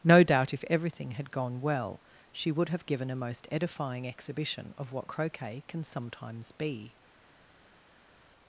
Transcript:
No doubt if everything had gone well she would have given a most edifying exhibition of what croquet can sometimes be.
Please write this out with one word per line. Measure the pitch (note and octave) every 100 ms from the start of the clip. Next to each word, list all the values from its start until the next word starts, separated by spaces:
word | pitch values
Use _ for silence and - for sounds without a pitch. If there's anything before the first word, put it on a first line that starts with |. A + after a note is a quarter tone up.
No | E3 F3
doubt | F3 C3+ C3
if | C#3+ -
everything | E3 E3 - C3+
had | A2 C#3
gone | C3+ B2+ B2
well | C#3+ C#3+ G#2 F#2 - - -
she | - E3+
would | D3+ E3
have | E3+ -
given | C3+ C3
a | C3
most | A#2+ A#2+ -
edifying | D3+ F3 - C#3 B2 B2+
exhibition | - - C#3+ D3+ - C#3+ -
of | C3
what | C3 -
croquet | - D#3+ - A#2 B2 -
can | E3
sometimes | D#3 C#3 A#2+ - A#2 A2+ A2+
be. | - D#3 A#2+ G#2+ - - - - - - - - - - - - - - -